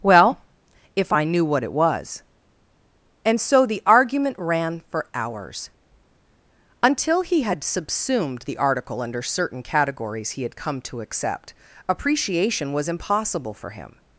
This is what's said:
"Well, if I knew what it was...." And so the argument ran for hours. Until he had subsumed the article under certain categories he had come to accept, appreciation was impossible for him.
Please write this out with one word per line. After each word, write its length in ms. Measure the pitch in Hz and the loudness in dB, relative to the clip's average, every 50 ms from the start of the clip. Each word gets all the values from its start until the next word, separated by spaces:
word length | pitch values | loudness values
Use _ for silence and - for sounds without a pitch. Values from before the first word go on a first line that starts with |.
"Well, 400 | - 196 190 175 180 226 277 - - _ _ _ _ _ _ _ _ _ _ | 6 8 8 10 8 8 4 0 -12 _ _ _ _ _ _ _ _ _ _
if 160 | 196 185 - - | -2 0 2 0
I 100 | 151 151 | 0 2
knew 220 | 160 170 175 165 | 2 2 2 2
what 180 | 151 147 131 120 | 2 2 0 0
it 80 | 90 | -2
was...." 520 | 90 147 160 165 131 85 71 - - - _ _ _ _ _ _ _ _ _ _ _ _ _ _ _ _ _ _ _ _ _ | 0 2 2 2 2 -2 -6 -10 -14 -16 _ _ _ _ _ _ _ _ _ _ _ _ _ _ _ _ _ _ _ _ _
And 160 | 220 226 226 | 0 2 2
so 260 | - - 285 262 262 | 2 4 6 6 6
the 180 | 214 214 - - | 4 0 0 6
argument 500 | 196 220 247 262 233 269 285 277 277 - - | 6 8 8 6 4 0 -2 -2 -2 -2 -4
ran 400 | 180 165 165 165 165 165 170 165 | -2 0 0 0 0 -2 -4 -6
for 280 | - _ - 160 - _ - | -10 _ -6 -6 -6 _ -6
hours. 560 | 123 113 120 113 104 95 - - - - - _ _ _ _ _ _ _ _ _ _ _ _ _ _ _ _ _ _ _ _ _ _ - | -6 -6 -6 -6 -10 -12 -12 -12 -14 -14 -14 _ _ _ _ _ _ _ _ _ _ _ _ _ _ _ _ _ _ _ _ _ _ 2
Until 380 | 262 285 - - 311 330 370 | 2 2 2 0 0 0 0
he 220 | 359 - 359 320 247 | 0 0 0 0 0
had 200 | 220 180 147 - | 0 -4 -4 -4
subsumed 800 | - - 185 160 - - - - - 262 240 170 139 127 120 | -6 -6 -6 -6 -6 -8 -6 -2 -2 0 0 0 -2 -4 -8
the 160 | - - 131 | -8 -8 -4
article 440 | - 135 139 131 123 - - 120 117 | 0 0 0 0 0 -4 -6 -6 -6
under 200 | 123 120 120 120 | -6 -4 -6 -6
certain 400 | 123 - - - 175 - - 127 | -6 -4 -4 -4 -4 -4 -4 -10
categories 720 | 120 - - 151 143 131 135 - 117 107 110 113 107 - | -10 0 2 2 2 2 -2 -6 -6 -6 -6 -6 -8 -8
he 120 | - 139 127 | -8 -6 -6
had 140 | 117 - | -8 -8
come 240 | - - 156 143 131 - | -8 -6 -6 -6 -6 -8
to 180 | - - 120 | -10 -10 -10
accept, 520 | 107 _ - - - 117 95 - - - - _ - - - - - - | -10 _ -8 -4 -4 -4 -4 -6 -10 -20 -20 _ -20 -20 -20 -10 -4 -4
appreciation 840 | 180 - - 277 302 294 - - 185 170 185 233 220 - 147 139 | -4 -4 -2 -2 -2 -2 -2 -2 0 0 0 0 -2 -4 -4 -4
was 160 | 143 147 147 | -2 -2 -2
impossible 680 | 170 170 170 - - 202 214 220 - - 165 127 110 104 | -4 -6 -6 -2 -2 -2 -2 -2 -4 -6 -6 -6 -8 -10
for 180 | - - 92 | -10 -14 -14
him. 280 | 101 101 69 - - _ _ _ _ | -12 -14 -16 -18 -20 _ _ _ _